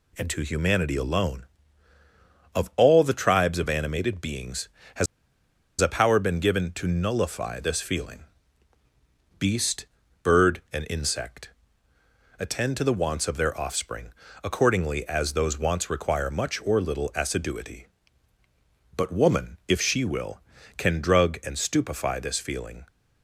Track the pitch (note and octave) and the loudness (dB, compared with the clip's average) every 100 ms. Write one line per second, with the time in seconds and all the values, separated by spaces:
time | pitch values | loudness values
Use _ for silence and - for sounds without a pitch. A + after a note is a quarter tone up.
0 | _ - E2+ - D2 D#2 F2 G2+ D#2 C2+ | _ -8 -6 -4 -4 -2 2 2 2 -2
1 | C2 F2 F2 C2+ - _ _ _ _ _ | 0 0 0 -4 -16 _ _ _ _ _
2 | _ _ _ _ _ - - - B2+ D#3+ | _ _ _ _ _ -4 -2 6 8 8
3 | D3 - - F#2+ F2+ E2+ D#2 D2+ D#2 D#2 | 6 2 4 4 4 0 0 0 -2 -2
4 | A2+ F#2 D#2 C#2 B1 B1+ - _ - - | -4 -4 -8 -8 -8 -10 -10 _ -20 -4
5 | - _ _ _ _ _ _ - F2+ - | -4 _ _ _ _ _ _ -2 0 4
6 | A2+ A2 G2 E2+ G2 F#2+ E2+ - F2+ F2 | 4 4 2 2 2 2 -2 -4 -2 0
7 | G2 A#2+ F#2 - A1+ A#1+ D#2+ D#2 - F2 | 0 0 -2 -4 -8 -4 -4 -4 -4 -6
8 | A#1+ A#1 - _ _ _ _ _ _ _ | -6 -14 -20 _ _ _ _ _ _ _
9 | _ _ _ _ G2 A2+ - - - _ | _ _ _ _ -2 0 -2 -4 -10 _
10 | _ _ E2+ F2 F#2 E2 _ D2+ D#2 D#2+ | _ _ 4 6 6 2 _ -8 -4 -4
11 | D2 - A#1+ - - _ _ _ _ _ | -2 -4 -8 -14 -20 _ _ _ _ _
12 | _ _ _ _ - - B2 C3 C3+ A2 | _ _ _ _ -8 -2 -2 0 0 2
13 | D#2+ D#2 - D2+ D#2 - C2+ - - A#1 | 0 0 -4 0 -2 0 -4 -6 -8 -12
14 | A#1 _ - - - - B2+ G#2 D#2 D2 | -12 _ -20 -10 -8 2 4 4 0 -4
15 | D2 D2+ D2+ D#2+ D#2+ C#2+ D#2 F2 - D2+ | -2 -2 -2 0 0 0 -2 -2 -4 -4
16 | - D2+ C2+ D2 B2+ - G2+ A2 E2+ C#2+ | -2 -2 -2 -4 -4 -4 0 0 0 -2
17 | C#2+ D2+ D2+ F2+ D#2 A#1+ - A1+ - _ | -4 -4 -2 -2 -4 -8 -10 -16 -20 _
18 | _ _ _ _ _ _ _ _ _ - | _ _ _ _ _ _ _ _ _ -6
19 | F2+ F2+ D#3+ F2+ B1 - - F2+ - B2+ | -4 2 4 4 -2 -16 -2 0 2 -2
20 | A2 C2+ A1 - _ - - - F2+ E2 | -2 -4 -6 -12 _ -20 -20 -4 0 0
21 | D#2+ F2+ F2 D#2 - C#2 - D3+ - - | 4 6 6 0 -10 -6 0 0 0 -4
22 | C2 B1+ C2+ - - B1+ A#1 A#1 C2+ _ | -4 -2 -4 -6 -6 -8 -8 -14 -20 _
23 | _ _ | _ _